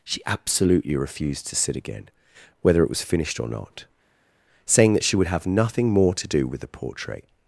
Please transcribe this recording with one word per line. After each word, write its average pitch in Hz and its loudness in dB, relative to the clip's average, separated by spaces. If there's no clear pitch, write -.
She - -8
absolutely - 0
refused 69 -6
to - -12
sit - -2
again 50 -12
whether 85 4
it 69 2
was - -4
finished - -2
or 58 -4
not, 53 -10
saying 110 6
that - 0
she - 0
would 95 2
have 87 -4
nothing 113 0
more 95 4
to - -8
do 69 0
with 64 -8
the - -12
portrait. - -12